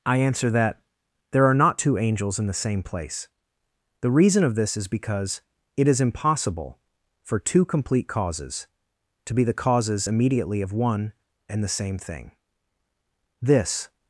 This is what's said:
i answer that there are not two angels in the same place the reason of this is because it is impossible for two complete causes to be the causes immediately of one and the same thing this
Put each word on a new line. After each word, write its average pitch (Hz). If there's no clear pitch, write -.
i 127
answer 131
that 113
there 135
are 131
not 147
two 135
angels 101
in 104
the 95
same 101
place -
the 123
reason 185
of 117
this 107
is 98
because 101
it 139
is 135
impossible 110
for 107
two 180
complete 131
causes 80
to 113
be 123
the 110
causes 110
immediately 110
of 98
one 107
and 104
the 98
same 95
thing 71
this 123